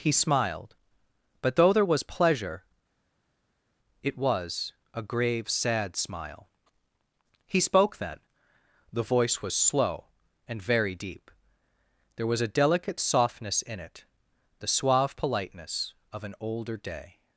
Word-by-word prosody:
He 155 - +2
smiled, 135 - +2 0.7
but 130 0 +1
though 175 +3 +7
there 210 -1 +5
was 160 -6 +2
pleasure, 160 - 0 1.4
it 140 -1 -3
was 105 -10 -2 0.2
a 115 - -7
grave, 120 0 -2
sad 110 -7 0
smile. - - -6 1.0
He 190 - +2
spoke 190 +3 +4
then: - - -9 0.7
the 115 +1 -2
voice 120 +1 +1
was - - -2
slow - - +3 0.4
and 115 -4 -8
very 110 -3 +1
deep. 90 -1 -12 0.8
There 115 - -5
was 115 +1 0
a 120 - +1
delicate 165 - +1
softness 120 - +2
in - - -10
it, - - -17 0.6
the - - -5
suave 135 +1 +3
politeness - - -4 0.2
of 105 0 -11
an 100 -1 -10
older 110 +1 -6
day. - - -12
120 Hz, 130 wpm, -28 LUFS, 110-145 Hz, 1.4 s, though